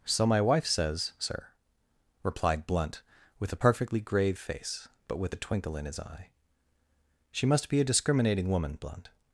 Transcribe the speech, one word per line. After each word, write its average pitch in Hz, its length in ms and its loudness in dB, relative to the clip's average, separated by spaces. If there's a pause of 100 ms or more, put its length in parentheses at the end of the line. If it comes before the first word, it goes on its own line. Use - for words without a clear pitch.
"So - 200 2
my 110 160 4
wife 135 240 2
says, 80 540 -2
sir," - 280 -8 (760)
replied 80 420 0
Blunt 82 380 -2 (340)
with - 160 -4
a - 100 -4
perfectly 117 400 2
grave 98 380 0
face, - 520 -10 (200)
but 73 100 -4
with 92 160 -4
a - 100 -10
twinkle 80 340 -4
in 73 80 -6
his 73 140 -8
eye. 78 320 -14 (1000)
"She - 160 0
must 143 220 2
be 143 100 2
a 131 120 2
discriminating 110 580 2
woman, 80 260 0
Blunt. 76 360 -12 (220)